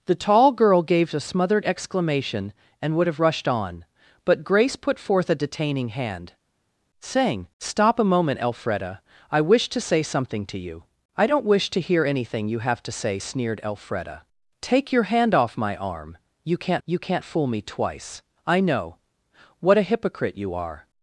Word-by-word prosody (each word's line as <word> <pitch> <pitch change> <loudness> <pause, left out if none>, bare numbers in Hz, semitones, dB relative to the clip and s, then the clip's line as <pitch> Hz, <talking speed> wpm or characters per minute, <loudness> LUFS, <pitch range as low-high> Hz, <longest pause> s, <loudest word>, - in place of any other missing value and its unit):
The 180 - +3
tall 215 - +6
girl 215 -7 +5
gave 170 -1 +2
a 150 - -1
smothered 185 - 0
exclamation 140 - -2 0.3
and 155 +2 -2
would 175 - +4
have 170 -3 -2
rushed 160 -2 +2
on, 95 -9 -3 0.4
but - - +3
Grace 215 - +3
put 275 -2 -2
forth 185 -4 0
a 170 - +4
detaining 145 -3 -3
hand, 105 -9 -7 0.7
saying: 220 - -1
"Stop 220 +3 +2
a 230 - +4
moment, 180 - +2
Elfreda. 105 -5 -4 0.3
I 150 - +3
wish 220 +10 +4
to 250 - -2
say 170 -7 +1
something 130 -8 -4
to 100 - -8
you." 85 -2 -12 0.3
"I 205 - +4
don't 290 -2 +1
wish 200 -3 +3
to 195 - -1
hear 165 -1 +2
anything 120 -6 -3
you 115 - -3
have 120 0 -2
to 120 - -9
say," 100 -1 -3
sneered 110 +2 -5
Elfreda. 105 -1 -8 0.4
"Take 265 +4 +1
your 245 -2 +4
hand 235 +1 +3
off 115 - +3
my 105 -5 -3
arm. 85 -4 -9 0.3
You 175 +2 -1
can't 175 0 -2
you 175 +2 -2
can't 180 0 -3
fool 160 -4 -2
me 115 -5 -3
twice. - - -7 0.2
I 170 +3 +4
know 125 - 0 0.6
What 195 +4 +6
a 215 - +5
hypocrite 195 - -3
you 95 -3 -6
are." 85 -4 -8
155 Hz, 180 wpm, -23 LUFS, -, 0.7 s, tall